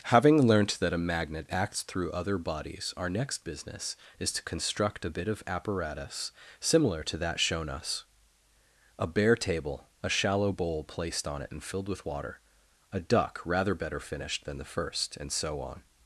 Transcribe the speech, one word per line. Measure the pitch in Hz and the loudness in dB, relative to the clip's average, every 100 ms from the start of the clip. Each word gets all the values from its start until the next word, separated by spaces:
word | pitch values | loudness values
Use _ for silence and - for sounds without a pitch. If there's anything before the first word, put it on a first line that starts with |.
Having | - 120 143 156 123 | 8 8 10 8 8
learnt | 107 101 - | 8 6 2
that | 87 | 0
a | 85 | 2
magnet | 87 85 78 78 73 | 0 0 -2 -6 -4
acts | 92 104 - | -2 -2 -4
through | - 95 85 | -6 -4 -2
other | 85 90 98 | -2 -2 -2
bodies, | 85 78 69 - - - | -2 -4 -6 -8 -10 -4
our | 90 | -2
next | 95 139 - | -2 -2 -4
business | - 73 - - - - - - | -6 -8 -10 -8 -8 -8 -16 -4
is | 98 | -4
to | - | -4
construct | - 85 - - 104 - | -4 -4 -2 0 0 0
a | 87 | -6
bit | 80 92 | -4 -2
of | 104 | -4
apparatus | - 90 - 98 78 73 69 - - - - - | -4 -4 -2 -2 -2 -6 -8 -8 -10 -10 -20 -6
similar | - 160 135 80 | 4 4 4 0
to | 78 80 | -4 -2
that | 82 - | -2 0
shown | - 85 76 | 0 0 -2
us. | 67 - - - _ _ _ _ _ _ _ _ - | -6 -6 -8 -8 _ _ _ _ _ _ _ _ -6
A | 98 | -2
bare | 104 107 | 2 4
table, | 117 98 82 73 69 - _ | 4 2 -2 -2 -8 -12 _
a | 92 | -2
shallow | - 101 101 101 | 0 2 2 2
bowl | 92 85 78 | 0 -2 -2
placed | 76 - 82 - 78 | -4 -6 -4 -4 -4
on | 71 | -6
it | - | -6
and | - | -10
filled | - 95 98 | -6 -6 -4
with | 92 82 | -6 -4
water, | 73 64 - _ _ _ _ _ | -6 -8 -12 _ _ _ _ _
a | 98 | -6
duck | 82 95 73 - | 4 4 4 -4
rather | 82 87 95 | 0 2 2
better | 82 78 73 | 0 -2 -6
finished | - 73 69 - | -6 -8 -6 -6
than | - 71 | -6 -8
the | |
first, | 76 - 82 - - - | -6 -4 -4 -4 -6 -6
and | 73 | -6
so | - 80 73 | -4 -2 -4
on. | 65 64 - _ | -6 -10 -16 _